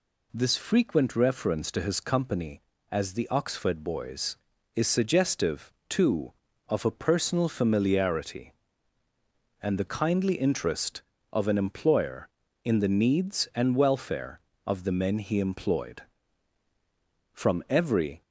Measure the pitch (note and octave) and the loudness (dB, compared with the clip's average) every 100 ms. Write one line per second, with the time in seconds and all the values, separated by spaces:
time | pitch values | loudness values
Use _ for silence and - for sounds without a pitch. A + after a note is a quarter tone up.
0 | _ _ _ A2+ B2 - - A#3 A#3 D#3 | _ _ _ -2 0 0 2 2 4 2
1 | B2+ A2+ B2 B2+ G#2 D#2+ D#2+ G#2 F2 F#2 | 2 4 2 2 -2 -2 -2 -2 -2 -4
2 | - C3 C3 F#2 D#2+ D2 _ _ _ G2+ | 0 -2 0 -4 -4 -12 _ _ _ -2
3 | G2 G2+ A#2 C3+ - - G2 D#2+ D#2+ D#2 | -2 -4 -2 -2 -2 -2 -2 -2 -6 -6
4 | B1+ C#2 - - _ _ _ - A2+ - | -8 -8 -8 -8 _ _ _ -2 0 2
5 | A2 F3 F#3 - F2 D2 - _ _ - | 2 2 2 0 -2 -2 -12 _ _ 2
6 | E3+ E2+ B1+ _ _ _ - G#2+ A2+ - | 2 2 -4 _ _ _ -6 -2 -2 -2
7 | - E3+ - F3 E3+ - A#2 G#2+ G2 F#2+ | 0 2 2 0 -2 0 2 2 2 2
8 | F#2+ D#2+ - - - _ _ _ _ _ | 2 -2 -6 -14 -16 _ _ _ _ _
9 | _ _ _ _ _ _ G2+ G2 G2 - | _ _ _ _ _ _ -4 -2 -2 0
10 | D#3+ F3+ F#3+ - C3+ C3+ E2+ - - - | 2 2 0 0 0 0 -2 -2 -6 -8
11 | _ _ _ A2 G#2 G2+ G2 - D#3+ C3+ | _ _ _ -2 0 0 -2 0 2 2
12 | D2 B1+ - _ _ _ - A2 G2 G2 | 0 -6 -18 _ _ _ 0 2 4 4
13 | A#2 D3+ F#3 - - A#2+ B2+ B2+ C#3 C3+ | 4 2 0 -4 -4 0 0 4 2 2
14 | - C2+ B1+ D2+ _ _ - G2 F#2 F2+ | -2 -6 -6 -14 _ _ -4 -2 0 0
15 | F#2+ A2 G#2+ G#2 F#2+ F#2 - E2 A#1+ - | 0 -2 -2 0 0 -2 -2 -2 -2 -14
16 | - _ _ _ _ _ _ _ _ _ | -20 _ _ _ _ _ _ _ _ _
17 | _ _ _ - A2 F2 - C#3+ E3+ G#2 | _ _ _ -2 0 0 0 0 2 0
18 | D2+ D2 _ | 0 -6 _